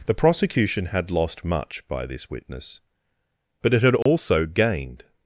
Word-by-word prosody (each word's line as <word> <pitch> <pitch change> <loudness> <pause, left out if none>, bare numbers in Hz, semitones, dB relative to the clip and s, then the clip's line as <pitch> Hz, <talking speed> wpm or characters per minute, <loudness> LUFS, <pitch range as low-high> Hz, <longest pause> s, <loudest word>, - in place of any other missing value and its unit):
The - - +2
prosecution 150 - +2
had 90 -1 -3
lost 85 -1 -2
much 85 -3 -5
by 65 -2 -5
this 65 0 -8
witness, 65 0 -9 0.8
but 115 - +2
it 120 0 +4
had 130 -1 +7
also 135 - +3
gained. 80 - -1
90 Hz, 150 wpm, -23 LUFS, 80-125 Hz, 0.8 s, had